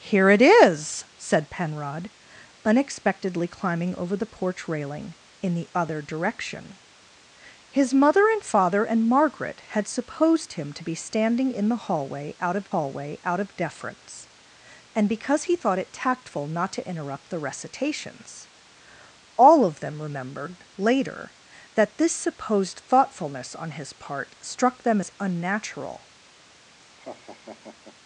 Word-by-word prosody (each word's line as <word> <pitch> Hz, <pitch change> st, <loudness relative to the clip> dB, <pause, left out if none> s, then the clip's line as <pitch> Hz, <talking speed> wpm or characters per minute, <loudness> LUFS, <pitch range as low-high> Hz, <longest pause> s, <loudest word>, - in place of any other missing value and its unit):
"Here 195 Hz, -2 st, +6 dB
it 205 Hz, +3 st, +7 dB
is," 215 Hz, -, +8 dB
said 150 Hz, -2 st, -1 dB
Penrod, 155 Hz, +1 st, -7 dB, 0.6 s
unexpectedly 200 Hz, -7 st, 0 dB
climbing 175 Hz, 0 st, -3 dB
over 180 Hz, +3 st, -4 dB
the 230 Hz, -, -4 dB
porch 185 Hz, -4 st, -6 dB
railing, 155 Hz, +3 st, -7 dB, 0.3 s
in 185 Hz, -3 st, -1 dB
the 170 Hz, -1 st, -5 dB
other 160 Hz, -3 st, -2 dB
direction. 160 Hz, +9 st, -6 dB, 0.9 s
His 275 Hz, -1 st, +1 dB
mother 300 Hz, +9 st, +7 dB
and 440 Hz, -2 st, +1 dB
father 200 Hz, 0 st, +3 dB
and 225 Hz, 0 st, +1 dB
Margaret 280 Hz, +5 st, +1 dB
had 210 Hz, -2 st, -4 dB
supposed 315 Hz, +7 st, 0 dB
him 145 Hz, -4 st, -9 dB
to 165 Hz, -, -13 dB
be 165 Hz, 0 st, -6 dB
standing 230 Hz, +8 st, 0 dB
in 210 Hz, -3 st, -1 dB
the 235 Hz, -2 st, -2 dB
hallway 150 Hz, -3 st, -5 dB
out 180 Hz, 0 st, -1 dB
of 205 Hz, -1 st, -6 dB
hallway 150 Hz, -3 st, -5 dB
out 180 Hz, 0 st, -1 dB
of 205 Hz, -1 st, -6 dB
deference, -, -, -9 dB, 0.7 s
and 210 Hz, -2 st, +2 dB
because 280 Hz, +7 st, -1 dB
he 350 Hz, -1 st, +1 dB
thought 200 Hz, -, 0 dB
it 185 Hz, -, -6 dB
tactful 255 Hz, -, -4 dB
not 170 Hz, +5 st, -4 dB
to -, -, -8 dB
interrupt 140 Hz, -6 st, -9 dB
the 175 Hz, -, -5 dB
recitations. 160 Hz, -, -8 dB, 0.9 s
All 315 Hz, -6 st, +10 dB
of 160 Hz, -7 st, -2 dB
them 150 Hz, 0 st, -8 dB
remembered, 145 Hz, +3 st, -10 dB
later, 240 Hz, +6 st, 0 dB, 0.4 s
that 210 Hz, -1 st, +3 dB
this 325 Hz, +2 st, +3 dB
supposed 215 Hz, -, -2 dB
thoughtfulness 175 Hz, -, 0 dB
on 165 Hz, -1 st, -10 dB
his 145 Hz, -3 st, -12 dB
part 140 Hz, -2 st, -10 dB
struck 250 Hz, 0 st, -1 dB
them 225 Hz, -5 st, +2 dB
as 180 Hz, -, -4 dB
unnatural. 195 Hz, +2 st, -5 dB
195 Hz, 135 wpm, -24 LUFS, 160-240 Hz, 0.9 s, All